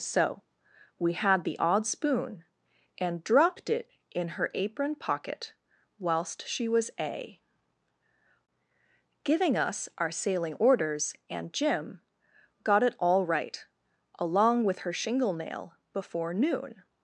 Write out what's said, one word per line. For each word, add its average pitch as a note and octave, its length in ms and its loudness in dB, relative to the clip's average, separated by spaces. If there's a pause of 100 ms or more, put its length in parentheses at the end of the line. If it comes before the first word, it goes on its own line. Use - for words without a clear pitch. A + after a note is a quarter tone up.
So - 380 0 (580)
we E3+ 140 0
had F#3+ 300 2
the - 160 -4
odd G3 260 2
spoon, G#3+ 580 -2 (540)
and F3 260 -2
dropped D4+ 460 2
it D3 200 0 (220)
in F3 180 -2
her E3+ 240 -4
apron C#4 420 -2
pocket - 580 -6 (460)
whilst E3 480 -2
she - 200 -4
was A3+ 320 2
a - 400 -6 (1800)
giving D#4+ 320 2
us E3 320 -2 (100)
our D#3+ 140 -2
sailing E3+ 440 -2
orders, E3+ 580 2 (160)
and E3+ 240 -8
Jim E3+ 480 -2 (640)
got G#2+ 200 4
it - 160 0
all F3+ 260 4
right, D#3+ 400 -4 (520)
along G#3+ 460 2
with F#3+ 160 2
her F3 140 -4
shingle A3+ 400 -2
nail, D#3+ 400 -8 (200)
before E3+ 400 -4
noon. C4 480 -2 (220)